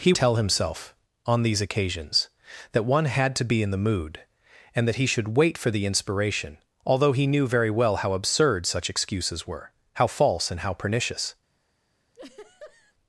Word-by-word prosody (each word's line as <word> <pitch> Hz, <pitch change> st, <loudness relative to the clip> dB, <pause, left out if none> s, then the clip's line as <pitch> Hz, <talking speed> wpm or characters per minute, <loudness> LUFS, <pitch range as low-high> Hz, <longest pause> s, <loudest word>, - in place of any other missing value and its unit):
He 180 Hz, -, +6 dB
tell 125 Hz, -8 st, +3 dB
himself 100 Hz, -6 st, -1 dB, 0.3 s
on 120 Hz, 0 st, +2 dB
these 105 Hz, -2 st, +1 dB
occasions 90 Hz, -7 st, 0 dB, 0.5 s
that -, -, +2 dB
one 150 Hz, +5 st, +2 dB
had 130 Hz, -1 st, +1 dB
to 130 Hz, -, 0 dB
be 115 Hz, -2 st, +1 dB
in 100 Hz, -, -2 dB
the 95 Hz, -, -3 dB
mood 100 Hz, -7 st, -2 dB, 0.6 s
and 120 Hz, -, +2 dB
that 115 Hz, +2 st, -1 dB
he 130 Hz, -, +3 dB
should 115 Hz, 0 st, -1 dB
wait 160 Hz, +2 st, +4 dB
for 125 Hz, -, -1 dB
the 105 Hz, -3 st, -2 dB
inspiration, 100 Hz, -5 st, -1 dB, 0.3 s
although 140 Hz, +2 st, +4 dB
he 140 Hz, +2 st, +1 dB
knew 140 Hz, -1 st, +2 dB
very 115 Hz, -2 st, +2 dB
well 110 Hz, -2 st, +2 dB
how 100 Hz, -1 st, -2 dB
absurd 95 Hz, -, +2 dB
such -, -, -1 dB
excuses 85 Hz, -3 st, -3 dB
were, -, -, -11 dB, 0.2 s
how -, -, +3 dB
false -, -, +1 dB
and -, -, -7 dB
how -, -, -4 dB
pernicious. 120 Hz, -, -3 dB
115 Hz, 170 wpm, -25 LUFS, 100-130 Hz, 0.6 s, He